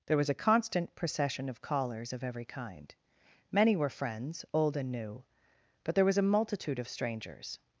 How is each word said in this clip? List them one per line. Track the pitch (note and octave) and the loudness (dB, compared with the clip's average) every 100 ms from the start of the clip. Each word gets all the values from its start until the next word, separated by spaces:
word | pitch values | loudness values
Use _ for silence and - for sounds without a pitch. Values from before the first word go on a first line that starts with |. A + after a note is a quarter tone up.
| - | 2
There | D3+ | 2
was | D3 | 2
a | |
constant | C#3 - A3+ - F3+ E3+ | 0 4 2 2 -2 -2
procession | - D#3+ - C#3+ - C3+ | -4 -4 0 -2 -2 -6
of | A#2+ | -8
callers | - C#3+ B2+ A2 A#2 | -2 -2 0 -4 -6
of | B2 | -6
every | B2+ A#2+ | -6 -6
kind. | A#2+ - A#2 E2+ D2 - _ _ _ _ _ | -10 -10 -10 -12 -16 -20 _ _ _ _ _
Many | F#3+ A3+ | 4 4
were | F#3+ C#3+ | 4 0
friends, | - B2 A2 C3+ D#3+ - | 0 -4 -4 -6 -8 -2
old | D#3 D3+ | 2 2
and | C#3+ C3 | 0 -2
new, | B2 A2 A2+ - _ _ _ _ _ | -4 -6 -8 -14 _ _ _ _ _
but | - | 0
there | F#3 | 4
was | F#3+ F#3+ | 4 4
a | |
multitude | G3 G#3 A3+ G3+ - B2+ | 4 4 2 -2 -2 -4
of | A#2+ | -4
strangers. | - A#2+ A2 F#2+ B1 - - _ _ | -4 -4 -4 -8 -12 -12 -14 _ _